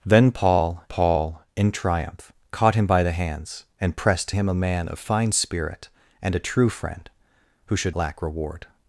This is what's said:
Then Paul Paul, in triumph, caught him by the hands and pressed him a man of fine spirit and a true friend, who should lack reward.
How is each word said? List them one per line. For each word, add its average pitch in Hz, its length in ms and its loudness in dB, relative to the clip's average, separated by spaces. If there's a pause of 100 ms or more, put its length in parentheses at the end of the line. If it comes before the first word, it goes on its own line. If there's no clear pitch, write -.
Then 113 260 6
Paul 87 540 2
Paul, 82 560 0 (140)
in 101 160 2
triumph, - 600 -4 (200)
caught 110 240 2
him 110 100 4
by 90 180 4
the 87 80 0
hands 82 540 -6 (140)
and 90 160 0
pressed - 380 0
him 98 160 0
a 92 60 0
man 90 340 -2
of 80 100 -10
fine 110 340 0
spirit - 560 -4 (340)
and 95 120 -2
a 87 60 -2
true - 280 0
friend, - 420 -8 (560)
who 104 100 -2
should 90 200 -4
lack 80 260 -4
reward. 78 460 -8 (220)